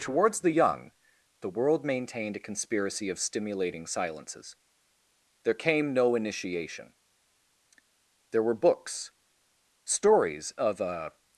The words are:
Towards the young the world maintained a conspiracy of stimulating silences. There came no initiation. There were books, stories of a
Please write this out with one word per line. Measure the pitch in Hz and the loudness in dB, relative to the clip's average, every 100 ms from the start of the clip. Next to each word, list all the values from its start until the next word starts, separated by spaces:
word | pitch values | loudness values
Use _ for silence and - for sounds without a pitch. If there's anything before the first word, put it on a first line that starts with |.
Towards | - 135 214 208 | 0 2 2 2
the | 180 | 2
young | 160 131 65 - _ _ _ _ _ | 4 4 2 -10 _ _ _ _ _
the | 101 | -6
world | 92 139 160 | 0 2 2
maintained | 143 127 123 120 107 101 | 0 -4 -4 -6 -6 -6
a | |
conspiracy | - 101 - 107 98 - 98 | -8 -8 -2 -2 -2 -4 -6
of | 90 | -4
stimulating | - 113 107 101 90 82 | -4 -4 -4 -2 -2 -4
silences. | 85 - 87 76 64 - - - _ _ _ _ _ _ _ _ | -6 -4 -4 -6 -12 -14 -16 -20 _ _ _ _ _ _ _ _
There | 117 | -2
came | 110 160 151 147 | 0 2 2 2
no | 127 123 | 4 4
initiation. | 120 110 98 95 87 80 - 57 _ _ _ _ _ _ _ _ _ _ _ _ _ _ | 4 -2 -6 -6 -6 -6 -12 -18 _ _ _ _ _ _ _ _ _ _ _ _ _ _
There | 113 | 0
were | 113 | 2
books, | 113 175 131 - - - _ _ _ _ _ _ _ | 4 4 4 -4 -10 -12 _ _ _ _ _ _ _
stories | - - 208 214 95 76 - | -6 2 6 6 4 -2 -10
of | - 117 95 | -2 0 0
a | 92 87 78 _ _ | -4 -4 -8 _ _